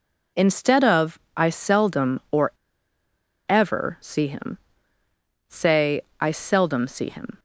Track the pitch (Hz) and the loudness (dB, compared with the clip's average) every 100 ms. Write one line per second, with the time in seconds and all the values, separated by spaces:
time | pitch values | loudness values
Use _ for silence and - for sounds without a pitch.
0 | _ _ _ - 196 - - 262 247 165 | _ _ _ 0 2 2 2 4 4 2
1 | 160 - _ - 165 165 - 202 214 147 | 0 -6 _ -2 -2 0 0 2 2 0
2 | 131 131 _ 147 143 _ _ _ _ _ | -2 -4 _ 0 0 _ _ _ _ _
3 | _ _ _ _ - 208 202 - - - | _ _ _ _ 0 2 2 -2 -4 -8
4 | - - 143 147 - 190 _ _ _ _ | -6 -4 -4 -6 -12 -12 _ _ _ _
5 | _ _ _ _ _ - 170 156 147 147 | _ _ _ _ _ -2 2 2 2 -2
6 | - _ 156 156 - 196 175 135 120 - | -8 _ -4 -4 0 2 2 -2 -4 -6
7 | 104 - - - | -8 -8 -16 -16